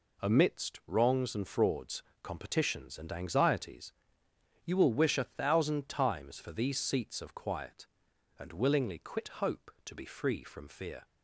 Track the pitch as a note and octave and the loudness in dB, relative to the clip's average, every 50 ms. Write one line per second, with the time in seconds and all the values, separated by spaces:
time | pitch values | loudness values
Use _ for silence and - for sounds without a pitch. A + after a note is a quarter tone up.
0 | _ _ _ _ - G#2 G#2+ C3 F3 - _ - - - - - _ - F2 G#2+ | _ _ _ _ 2 4 6 6 6 4 _ -4 -10 -10 -10 -12 _ -2 2 4
1 | A#2 B2+ C3 C3 B2+ A#2+ - G#2 G2 - - - A2 F#2+ E2 C#2+ C2 - - - | 4 4 4 2 0 -2 -2 -4 -6 -2 2 4 4 4 4 0 -6 -8 -10 -12
2 | _ _ _ _ - - F#2 E2+ - - - D#3 D3+ - - D2+ C2 C2+ - - | _ _ _ _ -10 -10 -10 -10 -8 -2 0 0 0 0 -2 -6 -10 -12 -12 -10
3 | D#2+ D#2+ E2 E2+ F2+ F2 - C3+ E3 E3 B2 F2+ - - B1+ A#1+ - - _ _ | -8 -8 -6 -6 -6 0 2 4 4 4 4 2 -2 -10 -14 -14 -16 -18 _ _
4 | _ _ _ _ _ _ _ _ _ _ _ _ _ E3 F3+ F#3 F3+ C3+ A2 B2+ | _ _ _ _ _ _ _ _ _ _ _ _ _ -2 4 4 6 6 6 4
5 | D#3+ D3+ - - B2 _ _ - C3+ C#3 D#3 E3 D3+ D3+ D3+ D3 C#3 - - - | 4 4 4 0 -2 _ _ -4 0 2 4 4 4 2 0 -2 -2 -4 0 2
6 | C3+ A#2+ F#2 D2+ C#2 C#2 - - - - D#2+ G2+ A#2+ C3+ C3+ - - - - C3 | 2 2 2 -2 -6 -12 -14 -14 -12 -8 -2 0 0 0 0 -2 -2 0 0 0
7 | A2 _ - - E2 - _ - - G#2 F2+ D#2 C#2 B1 _ - - _ _ _ | -2 _ -8 -10 -10 -10 _ -6 -4 -2 -2 -2 -4 -10 _ -20 -20 _ _ _
8 | _ _ _ _ _ _ _ _ D#2+ D#2 D#2+ F2 A2+ C#3 D3 C#3+ C3 G#2 F2 D#2 | _ _ _ _ _ _ _ _ -12 -10 -4 0 2 2 2 2 0 -2 -4 -8
9 | _ - - A3 - - - - G3+ F3 - - _ - _ _ _ - - D2 | _ -6 -6 -6 -6 -6 -6 -4 -2 -2 -2 -4 _ -20 _ _ _ -14 -12 -12
10 | C#2+ - - - - C#3 A2+ D2+ - - - - D2 C#2+ - - F#2+ F2 D2 C2 | -12 -12 -10 -4 -2 -2 -2 -2 -8 -12 -14 -14 -14 -14 -12 -10 -10 -8 -8 -12
11 | - _ _ _ | -14 _ _ _